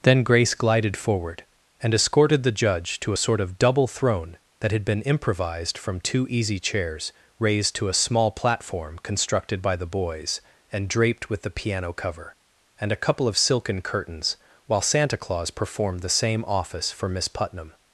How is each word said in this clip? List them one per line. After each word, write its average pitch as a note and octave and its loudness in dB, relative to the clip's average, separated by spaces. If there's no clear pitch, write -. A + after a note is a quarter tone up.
Then C3 6
Grace A#2+ 4
glided A2 2
forward F2 -2
and A2+ 2
escorted D3 4
the B2 2
judge G2 0
to G#2 -2
a F#2+ 0
sort A2 2
of F#2 -4
double B2+ 4
throne F2+ -2
that A2+ 0
had G#2+ 0
been G#2 0
improvised F2+ -2
from F#2 -4
two B2+ 0
easy A2 0
chairs E2+ -4
raised G#2 2
to G#2 -2
a F#2 -2
small A2+ 2
platform E2+ -4
constructed - -2
by F#2+ 2
the F2+ -6
boys, E2 -4
and G2 -4
draped A2+ 2
with G#2 -4
the G#2 -4
piano F#2 -4
cover, E2 -8
and G#2 -2
a G#2 0
couple - 0
of G2+ -2
silken A2+ 0
curtains, E2+ -6
while G#2 2
Santa D3 2
Claus E2+ -4
performed G2 -4
the F2+ -6
same A2 0
office F#2 -2
for - -4
Miss F#2 -2
Putnam. E2+ -6